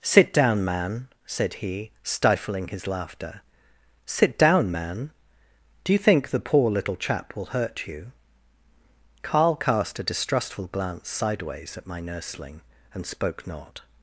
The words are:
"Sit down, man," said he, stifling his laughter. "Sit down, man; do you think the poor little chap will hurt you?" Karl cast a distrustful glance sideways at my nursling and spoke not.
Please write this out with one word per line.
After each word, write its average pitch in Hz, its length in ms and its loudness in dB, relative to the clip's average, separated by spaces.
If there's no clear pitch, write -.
"Sit - 300 8
down, 113 320 4
man," 92 440 -2
said - 280 -4
he, 101 360 -6
stifling 98 680 0
his 98 180 -8
laughter. 92 540 -6
"Sit - 320 0
down, 151 360 6
man; 87 400 -4
do - 80 0
you 202 80 4
think 175 300 4
the 127 100 0
poor 127 320 4
little 98 240 -2
chap - 400 -6
will 98 120 -8
hurt - 380 -4
you?" 82 280 -10
Karl 156 320 2
cast - 440 0
a 98 40 -6
distrustful - 640 -4
glance 92 420 -6
sideways 82 680 -6
at 90 80 -14
my 87 140 -8
nursling 80 600 -10
and 92 120 -8
spoke - 400 -6
not. - 360 -12